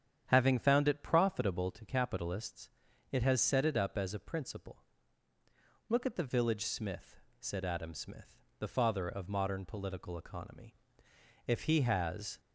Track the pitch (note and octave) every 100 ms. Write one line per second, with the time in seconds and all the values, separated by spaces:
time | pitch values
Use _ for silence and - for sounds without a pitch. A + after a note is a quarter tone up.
0 | _ _ - C3 B2+ B2+ - C#3+ C#3+ C#3
1 | - E3 F#3+ - G2+ F2+ F#2 - - B2+
2 | B2 F#2+ E2+ G2 - - - _ _ _
3 | _ C3 B2 C3 - C3+ D3+ B2+ G2 -
4 | F#2+ G2+ - E3 C3+ - - - _ _
5 | _ _ _ _ _ _ _ _ _ A#3+
6 | B3 - C#3 B2 A#2+ G#2+ - - G#2 F2
7 | - - - _ - G2 F2+ E2+ E2 D#2
8 | - E2 - - _ _ G#2 - A#2 G2
9 | F2 F#2+ F#2 G2+ G2 G2 F#2 G#2+ G2 F2+
10 | - E2+ - F2+ - - A2 _ _ _
11 | _ - - _ - A#2+ - D#3+ A#2+ G2
12 | E2+ F#2+ G#2 - _